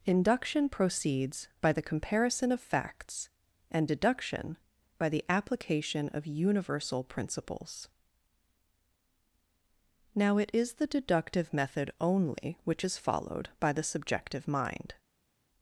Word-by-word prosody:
Induction 230 - +4
proceeds 150 - 0
by 160 - +6
the 160 +1 0
comparison 240 - +2
of 250 - +2
facts, - - -3 0.4
and 160 -2 +2
deduction 160 - 0 0.4
by 160 - +2
the 155 -1 -1
application 170 - 0
of 150 0 -5
universal 155 -5 0
principles. 125 -1 -7 2.3
Now 205 0 +5
it 210 0 +2
is 235 +1 +2
the 300 - 0
deductive 175 - +1
method 140 0 0
only 170 -3 +1
which 165 +3 -1
is 185 +1 0
followed - - -3
by 155 -3 +3
the 155 +2 -1
subjective 155 -1 -3
mind. - - -3
170 Hz, 110 wpm, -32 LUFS, 150-210 Hz, 2.3 s, by